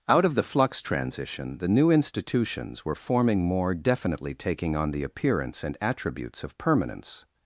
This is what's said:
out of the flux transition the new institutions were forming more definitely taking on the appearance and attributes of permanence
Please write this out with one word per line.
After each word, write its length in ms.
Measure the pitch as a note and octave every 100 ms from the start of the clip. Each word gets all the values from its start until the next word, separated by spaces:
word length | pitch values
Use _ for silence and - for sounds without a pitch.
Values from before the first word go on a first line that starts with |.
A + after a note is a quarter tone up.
| -
out 180 | D3
of 100 | F#3
the 80 | B2
flux 380 | - C#3+ C3 -
transition 760 | - C#2+ B1+ C2+ C2 - C2 C#2+
the 80 | F2+
new 240 | A2+ D#3+
institutions 920 | D#3 C#3 - - - A2 - - A#1+
were 120 | D#2
forming 500 | D2+ - B2 A#2+ G2+
more 280 | F2 F#2 F#2
definitely 600 | F2 G2 B2 F#2+ D2+ C#2+
taking 420 | C2+ F#2+ E2 E2
on 160 | D2+ D2+
the 120 | D2
appearance 600 | C#2 - C#3+ F#2 C2 -
and 140 | D#2 -
attributes 640 | G#2+ C3 F2 - A#1+ -
of 140 | - -
permanence 680 | E3 C#3+ C2 G1+ - - - _